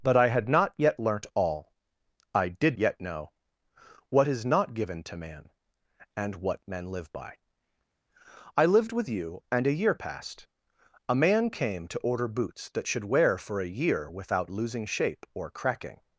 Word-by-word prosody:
But 130 -1 +6
I 125 0 +8
had 120 -1 0
not 165 +7 +5
yet 150 -3 +4
learnt 110 -2 -1
all. 75 -1 -1 0.6
I 90 - +3
did 130 - +2
yet - - +2
know 85 -5 -8 0.8
What 140 +1 +6
is 130 -6 -1
not 195 +5 +2
given 95 -7 -5
to 85 - -11
man, 80 -1 -13 0.6
and 100 -2 -4
What 95 +3 -4
men 90 -2 -8
live 90 -4 -9
by. - - -11 1.2
"I 160 - +7
lived 220 +5 +5
with 235 -2 -1
you, 85 - -6
and 125 +1 +2
a 140 - +4
year 210 +8 +3
passed. - - -10 0.6
A 125 - +4
man 210 - +5
came 100 - -3
to - - -6
order 120 0 -1
boots 115 +2 -5
that - - -5
should - - -1
wear - - +4
for 100 -2 -5
a 90 - -4
year 95 - -1
without 90 -1 -3
losing 115 +4 -4
shape 100 - -2
or - - -7
cracking. - - -4
110 Hz, 175 wpm, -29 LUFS, 90-140 Hz, 1.2 s, I